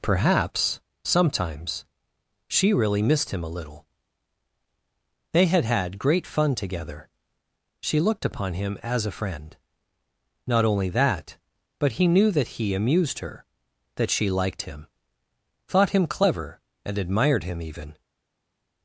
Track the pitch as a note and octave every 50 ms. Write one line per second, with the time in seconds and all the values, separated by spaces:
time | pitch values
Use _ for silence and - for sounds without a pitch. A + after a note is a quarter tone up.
0 | - - G2 F2+ G#2+ E3+ F#3+ B2+ E2+ - _ - - - - - _ _ _ _
1 | _ - - F3 F3+ D#3 - - F2+ E2 D2+ D2 D#2+ - - - - _ _ _
2 | _ _ _ _ _ _ _ _ _ _ - - - G#3 G#3+ C3+ A2 G#2 G#2 G#2
3 | G#2+ A#2 D3+ D3 - - - F2+ E2+ D#2+ E2 F2 E2 D#2 D2+ D2 _ _ _ _
4 | _ _ _ _ _ _ _ _ _ _ _ _ _ _ _ _ _ _ _ _
5 | _ _ _ _ _ _ - E3 F#3 E3 F3+ F3+ A#2+ A2 A#2+ G#2 F#2 F2+ F#2+ G2+
6 | - C3+ E3 F#3 - - - - D3+ D3 C3 - G#2 F2+ F2+ E2+ D#2 D2+ D2+ D#2
7 | - _ _ _ _ _ _ _ _ _ _ _ _ _ _ _ - - - D3+
8 | E3 G#3 A3 - - - - - G2+ F#2+ E2+ F2 G2+ G2 G2+ - - A#2 B2 A#2+
9 | G#2 G#2+ - - G#2+ G2 E2+ D2+ D2+ D#2 - _ _ _ _ _ _ _ _ _
10 | _ _ _ _ _ _ _ _ _ - A#2+ A#2 A2+ A2 G#2 G2+ F#2+ F#2 F2 A#2
11 | C#3 C3+ G2 E2 - - - _ _ _ _ _ _ _ _ _ D3 C#3 A2 D#3
12 | F3+ E3+ E3+ F#3 G#3+ G#3+ F3+ D3+ B2 - - - A2+ G2+ F#2+ F#2+ G#2 A#2+ D3+ F#3
13 | E3+ C3+ - - - D#2+ - - _ _ _ _ _ _ _ _ _ _ _ -
14 | A#2+ G2+ - - A2 G2 F#2 F#2 F#2 F#2+ - - - D#2+ D2 D2 D2 _ _ _
15 | _ _ _ _ _ _ _ _ _ _ _ _ _ _ - F#3 G3 F#3 - G3
16 | F3+ D3 - - G3 F#3+ A#2+ F2 D#2 D2 - _ _ _ _ _ _ - G#2 G2+
17 | F#2 F2 G2 G#2+ B2 D3+ C#3 G#2+ - F2+ F2+ E2+ E2 D#2+ D2+ D2+ D2 D2 D2+ _
18 | _ _ _ _ _ _ _ _ _ _ _ _ _ _ _ _